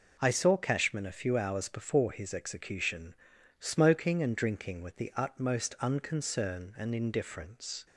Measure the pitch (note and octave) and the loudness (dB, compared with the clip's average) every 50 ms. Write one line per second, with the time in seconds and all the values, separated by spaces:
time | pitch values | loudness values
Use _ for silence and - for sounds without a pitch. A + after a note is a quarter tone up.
0 | _ _ _ - C3+ C3 A#2+ - - F3+ F#3+ F#3 - - A#2+ - - - - G#2 | _ _ _ 2 2 2 4 6 6 6 4 6 2 0 2 2 2 0 0 -2
1 | G2 F#2+ - - - B2+ B2 A#2+ G2+ F#2+ G2 G2 F#2 - - A2+ - - - D3 | -6 -6 -8 -2 0 2 2 2 2 2 0 -2 -4 -4 -8 -10 -6 4 4 4
2 | B2+ G2+ - - G#2 - - F2 - - - F#2 - - G2+ F#2 - - - E2 | 4 4 -2 -8 -8 -6 -8 -8 -8 -8 -10 -10 -8 -8 -4 -2 -2 -4 -4 -6
3 | E2 F2 - _ - - - - - - _ _ - - - - D#3 D#3+ E3 D#3+ | -12 -14 -16 _ -20 -20 -20 -20 -20 -20 _ _ -8 -2 4 6 8 8 6 6
4 | - F3 E3+ F3 D#3 B2 A2+ - A#2+ A2+ G#2 - - - F2+ F2 F2 F2 - - | 2 0 0 2 2 0 2 2 0 0 0 -2 -6 -8 -8 -8 -8 -12 -8 -8
5 | A#2+ - - - C3 - - - C3 B2+ B2+ A#2 - - - - - B2 C3+ C#3+ | -8 -6 -2 -4 -4 -4 -4 -4 -2 0 0 0 -2 -6 -4 -2 0 0 0 0
6 | - - D#3+ D3+ C#3+ - - B2+ G#2+ F#2+ F2+ F2+ F2+ F#2+ A2 - G#2+ A2+ A#2 A2+ | -2 -2 -4 -4 -4 -2 -2 -2 -2 -2 -4 -6 -10 -12 -10 -6 -4 -4 -2 0
7 | A#2 A2+ G#2+ A2 - - - E2+ D#2+ F2 A2+ _ - - - - - _ _ | -2 0 0 -2 -4 -4 -10 -12 -12 -12 -14 _ -12 -10 -10 -10 -12 _ _